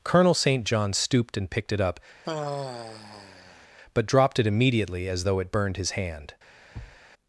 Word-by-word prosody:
Colonel 175 0 +6
Saint 135 -7 +2
John 105 0 0
stooped 120 +3 +1
and 95 -3 -5
picked 115 -2 -5
it 105 -1 0
up, 90 -2 -1 1.9
but 120 -2 0
dropped 135 +4 +4
it 125 - +3
immediately 105 -5 +1
as 90 -1 -3
though 95 0 0
it 95 +1 -6
burned 100 -4 -1
his 95 -4 -2
hand. 80 -7 -7
105 Hz, 150 wpm, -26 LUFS, 95-120 Hz, 1.9 s, Colonel